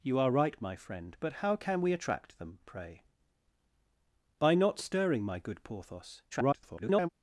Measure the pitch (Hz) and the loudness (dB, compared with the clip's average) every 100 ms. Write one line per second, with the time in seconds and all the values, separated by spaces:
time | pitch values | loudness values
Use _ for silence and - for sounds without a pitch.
0 | 139 131 131 131 151 - 98 95 - 92 | 2 2 4 4 2 -2 -8 -8 -10 -10
1 | 85 - 160 - 202 208 - 180 180 175 | -10 -6 -6 -2 -2 -2 0 0 2 0
2 | - 87 - - 82 92 - 95 85 85 | -2 -4 -6 -14 -14 -14 -14 -12 -12 -16
3 | _ _ _ _ _ _ _ _ _ _ | _ _ _ _ _ _ _ _ _ _
4 | _ _ _ _ 151 175 196 - - 190 | _ _ _ _ 4 6 4 2 -4 0
5 | 190 131 101 90 110 98 - 107 - 87 | 2 0 0 -4 -6 -10 -10 -12 -10 -14
6 | - - _ - 131 143 - 85 - 196 | -14 -20 _ 0 0 0 -8 -8 0 2
7 | 170 _ | 2 _